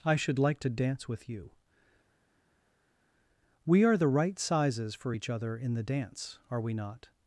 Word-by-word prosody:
I 155 0 +5
should 150 -2 0
like 145 +1 +2
to 135 - -1
dance 130 +3 -2
with 115 0 -8
you. 105 -6 -11 2.1
We 180 +6 +7
are 230 -1 +6
the 165 -6 +3
right 155 +8 +2
sizes 130 -10 0
for 125 +1 -6
each 110 -3 -5
other 115 -1 -4
in 120 0 -4
the 115 - -2
dance, 135 -2 -6
are 120 - -3
we 115 0 -4
not 105 +2 -9
130 Hz, 175 wpm, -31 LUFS, 115-150 Hz, 2.1 s, We